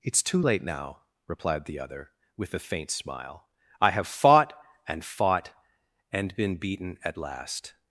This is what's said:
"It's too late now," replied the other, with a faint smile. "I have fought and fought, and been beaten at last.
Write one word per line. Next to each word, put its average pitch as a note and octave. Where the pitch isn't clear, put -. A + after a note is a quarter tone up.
"It's -
too F#3
late B2
now," C#2+
replied D#2
the D2+
other, C2+
with G2
a F2
faint D#2+
smile. C2
"I G2+
have G#2
fought D3
and D#2+
fought, F#2
and G2
been G2
beaten F#2
at E2
last. C#2